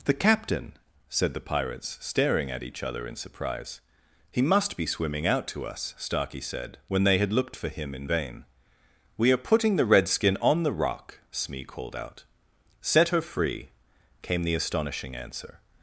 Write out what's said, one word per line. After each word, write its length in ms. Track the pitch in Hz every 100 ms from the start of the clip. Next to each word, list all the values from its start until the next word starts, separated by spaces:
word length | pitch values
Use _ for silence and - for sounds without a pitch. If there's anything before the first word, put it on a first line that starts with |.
"The 80 | -
captain!" 580 | 139 208 220 - 73 58 - _ _ _
said 260 | - 82
the 120 | 67 -
pirates, 520 | 71 65 62 - -
staring 480 | - - 143 95 69
at 140 | 64
each 180 | 62 -
other 260 | 67 60 60
in 80 |
surprise. 680 | 57 - - 67 58 - - _ _ _ _ _
"He 100 | -
must 340 | 139 196 -
be 120 | - 80
swimming 400 | - 80 73 85
out 200 | 127 -
to 140 | 71
us," 300 | 57 - -
Starkey 460 | - - 78 69 69
said, 380 | - 67 60 - _
when 160 | 95
they 160 | 98 95
had 120 | 101
looked 240 | 110 127
for 140 | - 80
him 240 | - 73
in 160 | 67 69
vain. 380 | 82 67 55 - _ _ _ _ _ _ -
"We 160 | 120
are 160 | 127 -
putting 260 | 226 220
the 140 | 185 113
redskin 480 | 104 92 - 101 98
on 220 | 123 165
the 100 | 165
rock," 460 | 85 67 57 - - _
Smee 320 | - - 67
called 320 | 64 - 62 58
out. 260 | 57 - _ _ _ _ _ _
"Set 280 | - 156 170
her 120 | 175
free," 500 | - - 78 55 - _ _ _ _ _
came 220 | - 90
the 100 | 85
astonishing 640 | 82 - 82 73 - 65 64
answer. 420 | 58 - - - _ _